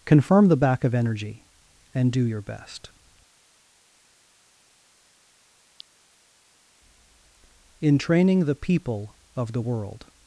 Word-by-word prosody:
Confirm 185 Hz, +7 st, +6 dB
the 160 Hz, -4 st, +4 dB
back 130 Hz, -3 st, +1 dB
of 130 Hz, -3 st, 0 dB
energy 110 Hz, -2 st, -4 dB, 0.5 s
and 125 Hz, -1 st, 0 dB
do 125 Hz, 0 st, 0 dB
your 110 Hz, -2 st, -5 dB
best -, -, -15 dB, 4.9 s
In 145 Hz, -2 st, +4 dB
training 180 Hz, +4 st, +2 dB
the 145 Hz, -, 0 dB
people 120 Hz, -, -5 dB, 0.2 s
of 120 Hz, -3 st, -6 dB
the 125 Hz, -, -4 dB
world. 110 Hz, -3 st, -7 dB
125 Hz, 95 wpm, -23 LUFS, 115-155 Hz, 4.9 s, Confirm